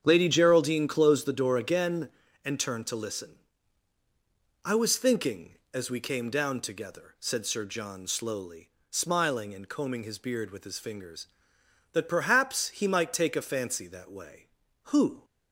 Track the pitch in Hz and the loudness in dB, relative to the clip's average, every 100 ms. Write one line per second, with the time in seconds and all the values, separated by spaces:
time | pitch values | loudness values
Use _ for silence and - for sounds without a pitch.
0 | 151 175 180 139 170 170 147 156 147 - | 6 6 6 6 8 8 6 0 0 6
1 | 151 143 - 127 127 123 113 175 175 170 | 6 6 2 0 2 0 0 0 0 -2
2 | 135 _ _ _ 139 139 - 117 110 117 | -6 _ _ _ -8 -4 -4 -4 -6 -6
3 | 107 - - - _ _ _ _ _ _ | -6 -8 -12 -20 _ _ _ _ _ _
4 | _ _ _ _ _ _ - 220 233 - | _ _ _ _ _ _ -2 2 2 2
5 | 254 226 135 95 80 - _ 127 123 123 | 4 4 0 -4 -14 -20 _ -6 -4 -6
6 | - 131 117 139 143 127 - 98 95 - | -4 -4 -2 -2 -2 -4 -8 -10 -14 -14
7 | - _ - 123 104 117 101 113 104 95 | -20 _ -4 -4 -4 -6 -6 -8 -10 -10
8 | 92 - 113 104 90 82 - _ _ - | -8 -6 -4 -6 -8 -16 -20 _ _ -6
9 | 170 175 165 123 104 98 98 - 139 123 | -2 0 0 -2 -6 -12 -12 -6 -6 -6
10 | 110 107 127 117 104 98 98 - 117 104 | -8 -10 -6 -6 -6 -10 -12 -10 -10 -12
11 | 87 82 - _ _ _ _ _ _ 165 | -14 -16 -18 _ _ _ _ _ _ -4
12 | 156 170 147 254 262 - - - 202 185 | 0 -2 4 4 4 -4 -6 -2 0 2
13 | 165 170 160 156 - 135 120 - 87 90 | 0 0 0 0 -4 -4 -4 -6 -8 -16
14 | 95 98 80 - _ _ _ _ - 294 | -16 -14 -16 -18 _ _ _ _ 0 2
15 | 208 - _ _ _ | 2 0 _ _ _